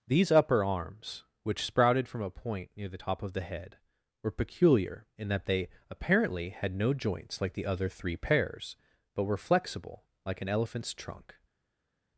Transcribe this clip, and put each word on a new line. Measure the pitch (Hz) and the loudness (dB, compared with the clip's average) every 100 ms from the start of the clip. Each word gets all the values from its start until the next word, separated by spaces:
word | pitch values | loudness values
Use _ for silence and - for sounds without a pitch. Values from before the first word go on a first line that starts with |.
| - | 2
These | 143 190 | 2 6
upper | 156 - 120 | 6 6 2
arms, | 98 92 82 104 - - _ _ | 2 -2 -4 -12 -16 -16 _ _
which | 107 101 | -6 -4
sprouted | - - 120 127 127 | -2 4 4 4 -2
from | 120 | -6
a | 98 | -6
point | - 117 98 90 | -6 -6 -6 -8
near | - 101 | -10 -10
the | |
top | 92 - 92 | -8 -6 -4
of | 98 | -4
the | 95 | -6
head, | 87 90 - - _ _ _ _ | -6 -8 -10 -20 _ _ _ _
were | 107 | -6
peculiar | - - - 175 120 90 - - - | -4 -6 4 6 8 4 -6 -16 -10
in | 104 | -2
that | 98 | -2
they | - 95 87 - _ | 2 0 0 -10 _
apparently | - - 196 226 90 87 | -10 2 2 2 -2 -6
had | - 101 | -4 -6
no | 95 113 | 0 0
joints | 139 113 92 - - | 0 -2 -4 -8 -4
like | 95 | -4
the | - | -2
other | 92 92 92 | -4 -2 -2
three | - 92 85 | -4 -6 -6
pairs | - 151 92 - - - _ _ _ | 0 0 0 -6 -14 -16 _ _ _
but | - | -4
were | 101 101 | -2 -2
flexible | - 180 - - 85 - _ _ | 2 0 2 -12 -12 -18 _ _
like | 95 95 | -8 -6
an | 95 | -2
elephant's | 104 113 120 113 | -2 -2 -4 -8
trunk. | - - 92 - - _ _ _ _ _ _ _ | -10 -12 -14 -18 -20 _ _ _ _ _ _ _